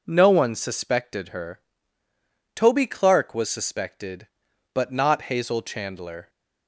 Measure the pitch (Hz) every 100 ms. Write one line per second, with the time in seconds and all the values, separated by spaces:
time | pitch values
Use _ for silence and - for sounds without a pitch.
0 | - 165 196 185 123 113 - - - 123
1 | - 104 87 92 85 92 _ _ _ _
2 | _ _ _ _ _ - 226 262 254 -
3 | 190 180 - 113 110 - - - 95 _
4 | 98 92 - _ _ _ _ 131 123 131
5 | 143 147 - 123 117 117 - 113 98 92
6 | 87 85 87 _ _ _